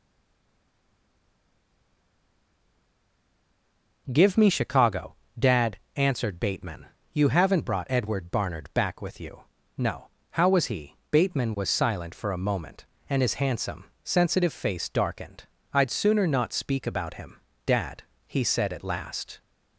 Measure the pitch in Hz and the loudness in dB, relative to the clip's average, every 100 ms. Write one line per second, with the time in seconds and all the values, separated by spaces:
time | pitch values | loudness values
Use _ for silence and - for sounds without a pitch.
0 | _ _ _ _ _ _ _ _ _ _ | _ _ _ _ _ _ _ _ _ _
1 | _ _ _ _ _ _ _ _ _ _ | _ _ _ _ _ _ _ _ _ _
2 | _ _ _ _ _ _ _ _ _ _ | _ _ _ _ _ _ _ _ _ _
3 | _ _ _ _ _ _ _ _ _ _ | _ _ _ _ _ _ _ _ _ _
4 | - 127 196 202 208 - - 139 120 95 | -2 4 4 6 4 4 0 4 4 2
5 | - _ _ - 131 123 117 104 _ - | -10 _ _ 0 2 4 2 -2 _ -2
6 | 139 127 110 87 107 95 87 78 - _ | 0 0 -4 -2 -2 -2 -8 -12 -18 _
7 | _ 151 147 147 190 190 - 98 - 127 | _ 2 4 4 4 2 0 -4 0 -2
8 | 107 101 85 110 95 82 71 - 98 - | 0 -4 -2 -2 -2 -4 -4 0 0 -2
9 | 92 - 82 - - _ _ - 120 - | -10 -10 -14 -14 -20 _ _ -4 -4 -4
10 | - _ _ - 180 185 - 95 71 _ | -14 _ _ 0 4 4 0 -6 -8 _
11 | _ 151 190 139 120 101 95 - 127 98 | _ 2 2 0 -2 -2 -2 0 0 -2
12 | 85 - 107 90 98 98 76 - - _ | -6 -6 -4 -2 -2 -2 -6 -14 -20 _
13 | _ 139 127 - 139 120 - 78 - _ | _ 0 0 0 -2 -2 -4 -8 -16 _
14 | - 180 175 185 170 - 113 90 - 123 | -2 2 2 2 0 -2 -4 -4 -4 -2
15 | 92 - 80 87 - _ _ 139 135 - | -2 -4 -14 -16 -20 _ _ 0 0 2
16 | 208 214 180 135 120 - - 135 117 95 | 2 2 2 0 0 -6 -2 -2 -2 -4
17 | 82 - 76 - _ _ - 123 85 - | -6 -8 -14 -16 _ _ 0 0 0 -10
18 | _ _ _ 139 120 - 101 85 92 87 | _ _ _ -2 -2 0 -2 -4 -4 -6
19 | - - - - _ _ _ | -6 -12 -12 -16 _ _ _